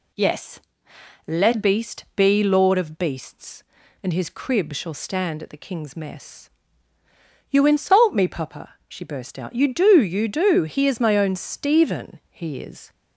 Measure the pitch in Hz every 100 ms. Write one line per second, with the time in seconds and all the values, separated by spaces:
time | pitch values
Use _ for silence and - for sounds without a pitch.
0 | _ - 190 - - - _ _ _ -
1 | - - - 165 202 240 196 208 226 -
2 | - - 196 208 202 190 190 185 160 156
3 | 165 131 - _ - - _ _ _ _
4 | 185 170 175 - - 247 147 147 170 147
5 | - 190 180 156 - 151 - 175 151 165
6 | 151 143 - - - _ _ _ _ _
7 | _ _ _ _ _ 277 285 302 - 403
8 | 453 214 185 - 156 147 - _ _ -
9 | 151 139 120 - 120 240 277 254 392 370
10 | 190 190 220 285 403 254 160 277 277 247
11 | 233 208 196 185 - - 285 311 285 151
12 | 107 - _ _ 165 131 - - - _
13 | _